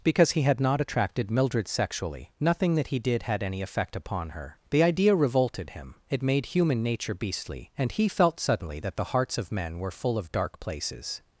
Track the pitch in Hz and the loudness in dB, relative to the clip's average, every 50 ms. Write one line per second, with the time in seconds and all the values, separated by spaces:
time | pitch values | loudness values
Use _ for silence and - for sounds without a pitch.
0 | _ 165 151 - 170 - - 160 135 139 135 117 135 131 139 139 143 - - 120 | _ 2 6 6 6 6 6 2 4 4 4 4 2 2 2 2 0 0 0 0
1 | 104 - _ - 113 101 110 127 135 127 - 117 101 - - - 107 - - - | 0 0 _ -4 -2 0 2 2 2 2 2 -2 -2 -2 -2 -2 -2 -2 -2 -6
2 | 98 82 73 65 62 - _ _ 147 165 170 _ 190 175 165 156 135 - 143 123 | -6 -6 -6 -8 -12 -16 _ _ 0 0 2 _ 2 2 2 2 0 0 -2 -2
3 | 113 127 120 113 - - 110 98 104 95 95 95 95 - - - 95 - - 90 | 0 0 0 0 0 -2 -2 -2 -2 -4 -4 -4 -6 -4 -2 -4 -4 -4 -6 -10
4 | - - 104 90 82 80 - 82 71 78 - _ _ _ - 147 165 175 165 175 | -8 -6 -6 -4 -6 -6 -8 -10 -12 -12 -14 _ _ _ 4 4 4 4 4 4
5 | 190 208 208 175 147 123 123 131 131 120 - - 85 - - - 139 65 - _ | 4 4 6 6 4 4 4 2 2 2 -2 -8 -10 -8 -10 -14 -14 -14 -16 _
6 | _ _ 147 123 131 131 135 139 139 - - 175 170 160 131 113 113 117 117 - | _ _ -4 -2 0 2 0 0 0 0 0 2 2 4 2 2 0 -2 -2 -2
7 | - - 101 92 - 98 87 - - - 73 64 60 - _ - 131 120 - - | -4 -6 -4 -4 -4 -6 -6 -6 -8 -8 -10 -10 -10 -12 _ -2 -2 -2 0 0
8 | 220 202 - - 180 170 - - - - 120 - 92 80 73 76 - 98 - - | 0 0 4 4 2 2 2 -2 0 0 0 0 -2 -8 -6 -4 -6 -6 -4 -4
9 | 98 - - 127 131 - - - 98 - 107 101 87 82 82 85 92 95 - - | -4 0 0 0 0 0 -4 -6 -4 -4 -4 -4 -4 -4 -6 -6 -6 -6 -6 -4
10 | - 123 117 110 87 - - 101 92 - - _ - - - 76 - - - - | -4 -2 -2 -2 -4 -2 -2 -2 -2 -2 -6 _ -8 -8 -6 -6 -8 -8 -10 -10
11 | - - - - _ _ _ _ | -10 -10 -12 -12 _ _ _ _